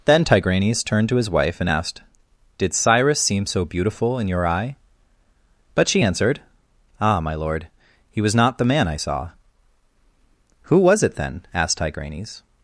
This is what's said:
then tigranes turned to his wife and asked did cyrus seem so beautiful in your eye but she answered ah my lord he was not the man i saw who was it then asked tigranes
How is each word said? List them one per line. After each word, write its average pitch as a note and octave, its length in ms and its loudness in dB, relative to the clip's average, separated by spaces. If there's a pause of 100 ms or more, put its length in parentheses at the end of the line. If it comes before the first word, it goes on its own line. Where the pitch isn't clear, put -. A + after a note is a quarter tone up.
then D#3 180 4
tigranes G2 600 2
turned A2 260 0
to C3 60 0
his A#2 140 0
wife E2 300 0
and F2+ 100 -2
asked D#2+ 360 -4 (540)
did F#2 160 -2
cyrus B2+ 480 2
seem G2+ 260 -2
so F#2+ 180 -2
beautiful G#2+ 540 -2
in G#2+ 80 -4
your F2+ 200 0
eye G2+ 280 -2 (1000)
but E3 120 2
she F#3+ 160 0
answered F#2+ 400 0 (580)
ah G#2 220 0
my D#2 140 -4
lord D#2 320 -6 (420)
he - 120 -6
was G#2 140 0
not A#2+ 220 2
the B2 80 0
man B2+ 240 2
i D2+ 80 -4
saw C#2+ 360 -6 (1400)
who E3 100 6
was G3 240 4
it F#2+ 140 -2
then C#2 360 -8
asked E2 260 -2
tigranes D2+ 640 -8 (200)